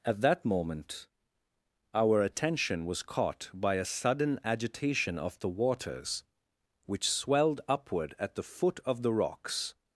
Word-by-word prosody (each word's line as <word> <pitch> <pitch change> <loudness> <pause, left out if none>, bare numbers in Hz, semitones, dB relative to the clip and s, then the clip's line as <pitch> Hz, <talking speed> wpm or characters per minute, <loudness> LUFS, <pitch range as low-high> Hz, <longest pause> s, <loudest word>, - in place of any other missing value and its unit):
At 115 -3 0
that 175 0 +5
moment 80 - -2 0.9
our 110 -1 +6
attention 100 - 0
was 90 +1 -3
caught - - -2
by 95 +1 +1
a 95 0 -1
sudden 135 +6 +1
agitation 115 - 0
of - - -5
the - - -2
waters, 115 - -1 0.6
which 100 0 0
swelled 145 +2 +3
upward 140 +1 -1
at - - -5
the - - -4
foot 180 0 0
of 130 -2 -1
the 120 -2 +2
rocks. 110 - -1
115 Hz, 140 wpm, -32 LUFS, 95-140 Hz, 0.9 s, our